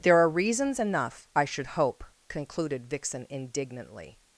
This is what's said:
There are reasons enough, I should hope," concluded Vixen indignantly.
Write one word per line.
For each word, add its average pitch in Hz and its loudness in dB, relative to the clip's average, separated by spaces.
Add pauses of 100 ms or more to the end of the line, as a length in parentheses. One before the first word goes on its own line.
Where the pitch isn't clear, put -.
There 175 8
are 170 8
reasons 226 0
enough, 180 -2
I 147 4
should - -6
hope," 139 0 (240)
concluded 143 -6
Vixen 131 -8
indignantly. 123 -10 (160)